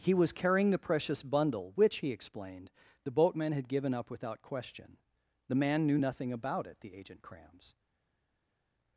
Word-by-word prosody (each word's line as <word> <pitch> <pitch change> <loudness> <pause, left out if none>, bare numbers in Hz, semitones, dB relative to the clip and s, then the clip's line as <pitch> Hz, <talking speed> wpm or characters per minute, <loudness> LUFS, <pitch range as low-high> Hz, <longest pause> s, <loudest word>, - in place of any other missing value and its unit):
He 185 +2 +3
was 175 -4 +5
carrying 190 +2 +3
the 180 - +2
precious 155 -3 -1
bundle, 140 -9 -1
which, 215 0 +5
he 150 -7 -3
explained, 95 -4 -11 0.3
the 140 - -6
boatman 155 +1 +3
had 140 -5 -4
given 140 -1 0
up 120 -1 -6
without - - -9
question. - - -10 0.5
"The 130 - -4
man 145 +4 +2
knew 145 0 +3
nothing 130 -2 -1
about 120 -2 -4
it," - - -18
the 110 -5 -16
agent 95 0 -17
crams. - - -20
140 Hz, 165 wpm, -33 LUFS, 125-160 Hz, 0.5 s, was